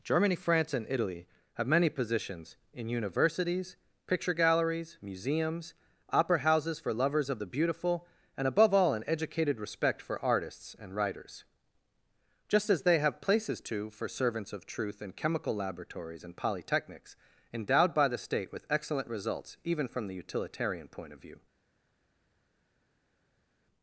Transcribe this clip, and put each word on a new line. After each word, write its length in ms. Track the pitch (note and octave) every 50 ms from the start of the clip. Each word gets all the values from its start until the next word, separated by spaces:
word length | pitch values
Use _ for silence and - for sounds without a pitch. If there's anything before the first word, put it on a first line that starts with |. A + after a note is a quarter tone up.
| _
Germany, 320 | - B2+ E3+ G3+ G3 F3+
France, 380 | - - - E3+ E3 D#3 - -
and 140 | A#2+ A2 -
Italy 380 | C3+ B2 A2+ F#2+ F2 E2+ - _ _ _ _ _ _
have 120 | - A2
many 220 | A#2+ D3+ E3+ F3 D#3
positions 680 | - - B2 G#2 A#2 A2 - - F#2+ E2+ D#2+ - - _ _ _ -
in 160 | C3 A2+ A2+
universities, 840 | A#2+ A#2+ A2 G2 - A#2+ D3 E3 - - F3 E3+ F3 F#3 F3+ - - _ _ _ _ _ _
picture 260 | - - - - F#3 E3
galleries, 640 | D#3 E3 E3 E3 E3 E3 E3 E3 E3 E3 E3 - _
museums, 720 | - G2+ F#2+ F#2 G2 C3 D3+ D#3+ D#3+ D#3+ D#3+ E3+ D#3+ - - _ _ _ _ _ _ -
opera 300 | - C#3+ E3+ - F3+ D3
houses 400 | B2 D#3 D#3+ D#3+ C#3+ E3 D#3+ -
for 160 | - B2 A2+
lovers 360 | A2+ B2+ C#3+ C#3+ D3+ C#3 A#2+
of 120 | C3 G#2+
the 80 | G#2+
beautiful, 600 | F#2+ A2+ C#3 D#3+ E3+ E3+ - - F3+ F3 E3+ - _ _ _ _ _ _
and 120 | - C3+
above 260 | C3+ - - A3 G#3 G3
all 200 | G3 F#3 D#3 A#2+
an 100 | G#2+ A2
educated 520 | - D#3+ D3 D#3 C#3+ - E3 D#3+ D3 C#3 A2
respect 420 | G#2+ - - _ D3 C3+ A2+ -
for 220 | - - A2 - -
artists 520 | B2+ A#2+ G2+ E2+ D#2+ - - - - - -
and 160 | A2 F#2 F#2+
writers 500 | G#2+ G#2 G2+ E2+ D#2+ - - - - - _ _ _ _ _ _ _ _ _ _ _ _ _ _ _ _ _ _ _ _
just 220 | _ - G#3 - -
as 140 | G3 D3+
they 160 | - F3+ E3+ D3+
have 220 | D3 D3 - -
places 380 | - - G3+ A3+ - - A#2+ -
too 300 | - - A#2 G#2 G#2 A2
for 180 | - - A#2
servants 460 | G#2 - - C3 A#2+ G#2+ A2+ G2+ -
of 140 | - F#2+ -
Truth 340 | - - - A2+ G#2 G#2 -
in 120 | - G2
chemical 420 | - - - D#3+ E3 D#3 - C3+ A2
laboratories 680 | G#2 G2 F#2+ F2 E2+ F2 _ - F#2+ E2+ E2 E2 D#2
and 140 | E2 F2 E2+
polytechnics 800 | - - A2+ G2+ F#2 E2+ - D3 D#3 - - F2 D#2 _ - - _ _ _ _ _ _ _ -
endowed 400 | A2+ A2 F#2+ C3 D3 F3 F3+ D3
by 120 | D#3 C#3+
the 120 | C3 A#2+ A2+
State 340 | - - C3+ A2 F#2+ -
with 140 | - - - -
excellent 400 | D3 D3+ - - D#3 C3+ - -
results 480 | A#2 G#2 G2 A2+ F#2+ C#2+ - - - _ _
even 240 | E3+ E3+ D3+ C#3 A#2+
from 200 | - B2+ A2 F#2+
the 60 | F#2+
utilitarian 720 | F#2 - - - A#2+ F#2+ E2+ - - B2 G#2+ F#2 E2+ D2+
point 240 | C#2 - - E2+ D2+
of 80 | D2 C#2
view. 220 | - D#2+ D2 - _ _ _ _ _ _ _ _ _ _ _ _ _ _ _ _ _ _ _ _ _ _ _ _ _ _ _ _ _ _ _ _ _ _ _ _ _ _ _ _ _ _ _ _ _ _ _ _